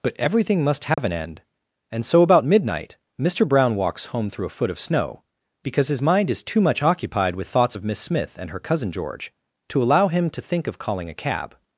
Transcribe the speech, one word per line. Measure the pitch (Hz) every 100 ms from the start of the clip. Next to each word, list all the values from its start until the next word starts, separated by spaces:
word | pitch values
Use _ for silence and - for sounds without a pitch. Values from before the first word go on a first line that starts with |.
But | - -
everything | 127 226 208 190
must | 143 143
have | - 156
an | 113
end, | 85 80 82 _ _ _ _ _
and | 117
so | 117 170
about | 170 175
midnight | 127 208 127 78 - - _ -
Mister | 151 -
Brown | 175 135 127
walks | 104 92 -
home | - 120 104
through | - 87
a |
foot | - 113
of | 85
snow, | - 156 73 - _ _ _ _
because | 139 127 135
his | 135
mind | 143 185 180
is | 107
too | - 220
much | 180 120
occupied | 147 180 - 104 92
with | 90 95
thoughts | 127 120
of | 101
Miss | 104 107
Smith | - 165 - -
and | 87
her | 90
cousin | - 156 107
George, | 90 76 - - _ _ _ _
to | 139
allow | 123 156 196
him | 175 170
to | -
think | - 175 151
of | 95
calling | - 98 85
a |
cab. | 78 143 85 69 _ _